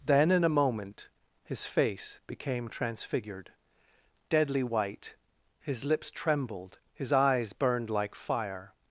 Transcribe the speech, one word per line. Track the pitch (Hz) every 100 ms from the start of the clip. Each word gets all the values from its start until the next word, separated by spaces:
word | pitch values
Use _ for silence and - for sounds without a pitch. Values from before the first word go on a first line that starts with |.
Then | - 139 160
in | 180
a | 170
moment | 151 139 110 101 - - _ _ _
his | _ 131
face | - - 127 98 - -
became | - 120 143 123 117
transfigured; | - 120 110 - 135 107 95 - _ _ _ _ _ _ _ _
deadly | 156 147 135
white, | 123 113 101 - - - _ _ _ _
his | - 123
lips | 143 156 -
trembled, | - 165 147 123 98 95 - _
his | _ 127
eyes | 139 139 127 110
burned | - 131 123 113
like | 107 104
fire. | - - 127 107 95 101 _ _